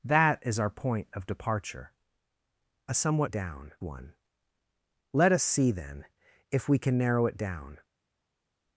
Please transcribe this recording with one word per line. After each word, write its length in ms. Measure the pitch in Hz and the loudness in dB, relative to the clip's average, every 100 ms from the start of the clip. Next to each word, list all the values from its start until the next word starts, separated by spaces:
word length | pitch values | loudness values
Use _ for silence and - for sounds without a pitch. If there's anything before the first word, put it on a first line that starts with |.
That 360 | 117 151 160 143 | 4 4 4 2
is 140 | 127 110 | -2 0
our 100 | 104 | 0
point 380 | - 131 113 - | -2 -2 -2 -4
of 120 | - | -10
departure." 680 | 90 98 - 107 - - 64 _ _ _ _ _ _ _ _ _ - | -8 -6 -2 -4 -4 -14 -18 _ _ _ _ _ _ _ _ _ -6
"A 60 | |
somewhat 380 | 127 160 156 147 | -2 0 0 0
down 440 | 107 90 71 71 - | -2 -6 -8 -14 -10
one." 320 | 87 65 65 _ _ _ _ _ _ _ _ _ _ | -10 -10 -14 _ _ _ _ _ _ _ _ _ _
"Let 200 | 135 185 | 4 4
us 100 | 180 | 4
see 280 | - - 127 | 2 2 2
then 360 | 92 69 71 - _ _ _ _ | 0 -8 -12 -16 _ _ _ _
if 180 | 131 - | -4 2
we 100 | 139 | 2
can 180 | 135 123 | 2 2
narrow 300 | 123 120 117 | 2 2 2
it 100 | 95 | 0
down. 440 | 101 85 69 73 _ _ _ _ _ _ _ _ _ | -6 -6 -10 -16 _ _ _ _ _ _ _ _ _